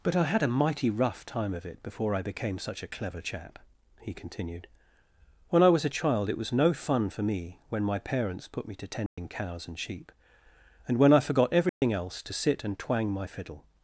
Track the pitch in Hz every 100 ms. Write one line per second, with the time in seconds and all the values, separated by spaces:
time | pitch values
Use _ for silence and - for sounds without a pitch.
0 | 185 175 147 208 139 127 151 147 120 107
1 | 123 - - 117 104 87 87 - 104 -
2 | 107 98 95 - 113 92 - 104 92 -
3 | 101 85 - 85 78 - - _ _ _
4 | - - - - 85 85 - - _ _
5 | _ _ - _ _ 170 180 170 151 -
6 | 160 113 101 - 110 123 165 - - 127
7 | 101 - 104 98 85 - _ 110 104 101
8 | - 131 107 92 - - 113 101 117 -
9 | 104 - 87 - 98 85 - 82 - 90
10 | - _ _ _ - _ - _ - 120
11 | 143 147 - 135 123 170 180 _ 127 101
12 | 90 - - - 151 135 107 98 - 120
13 | 107 98 92 - 90 73 _ _